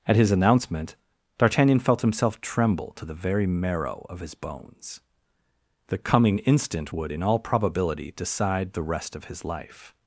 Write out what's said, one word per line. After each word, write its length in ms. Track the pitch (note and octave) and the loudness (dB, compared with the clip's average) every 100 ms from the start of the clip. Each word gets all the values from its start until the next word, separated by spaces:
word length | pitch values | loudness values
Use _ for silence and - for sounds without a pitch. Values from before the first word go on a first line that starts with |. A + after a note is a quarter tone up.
| - | 4
At 80 | |
his 160 | G#2+ G#2+ | 4 6
announcement 640 | G2 F#2+ B2 - D#2 D#2+ - _ _ _ - | 4 6 4 2 -6 -8 -12 _ _ _ 2
D'Artagnan 420 | A#2 - C#3 C3 | 2 4 4 4
felt 220 | B2+ A#2+ | 2 2
himself 380 | A2+ G#2+ A#2 - | 2 2 -2 -2
tremble 540 | - - A#2 F2 - | -6 0 2 0 -4
to 120 | - | -12
the 80 | D#2+ | -12
very 320 | D#2+ F#2 G2+ F#2+ | -6 -2 0 0
marrow 580 | F2+ F2+ E2+ C#2 G1+ - | 0 -2 -2 -4 -8 -12
of 100 | F2+ | -12
his 160 | - | -12
bones. 680 | - D2+ C#2 - _ - - _ _ _ _ _ _ _ _ _ | -12 -12 -12 -16 _ -18 -18 _ _ _ _ _ _ _ _ _
The 100 | G#2 | -6
coming 420 | - B2 A2+ G2+ | 2 4 4 4
instant 540 | - C#3+ - E2 D2+ | 2 2 0 -6 -6
would 200 | D#2+ D2+ | -6 -6
in 120 | D2+ | -2
all 180 | F#2+ A2+ | 0 0
probability 720 | - A2+ G2+ F2 F2 D2 C#2+ | 0 0 0 0 -2 -4 -8
decide 600 | - - - G2+ F#2+ F#2+ | -8 -8 -2 -2 -2 -4
the 80 | F2 | -6
rest 320 | D#2 D#2+ - | -4 -6 -6
of 120 | - - | -14 -14
his 180 | - | -12
life. 500 | D#2 D#2+ - - - _ | -10 -10 -12 -20 -20 _